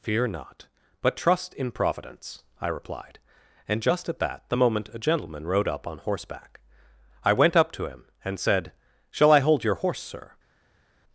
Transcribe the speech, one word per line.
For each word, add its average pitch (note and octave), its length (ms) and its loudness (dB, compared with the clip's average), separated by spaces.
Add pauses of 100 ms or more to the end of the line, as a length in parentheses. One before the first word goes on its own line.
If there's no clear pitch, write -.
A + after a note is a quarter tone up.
"Fear A2+ 280 -2
not, D#2+ 380 -10 (360)
but B2+ 140 2
trust - 380 0
in B2+ 180 -4
Providence," - 720 -6 (160)
I F2 100 -4
replied; D2+ 500 -8 (500)
and A2 140 -2
just E3+ 260 0
at E3 120 -6
that C2+ 280 -4
the D3 80 -2
moment A#2 400 0
a A2+ 60 -10
gentleman E2 480 -4
rode G2 200 2
up D#2 200 -6
on E2 100 -8
horseback. - 640 -8 (640)
I G#2 80 4
went C#3+ 240 4
up D#3+ 160 4
to E2+ 140 -6
him, C2 200 -14 (180)
and F#2+ 140 -4
said, F#2+ 360 0 (360)
"shall D3+ 220 6
I D3 80 8
hold C#3+ 240 2
your G#2+ 100 2
horse, E3+ 260 -2
sir?" - 340 -14 (800)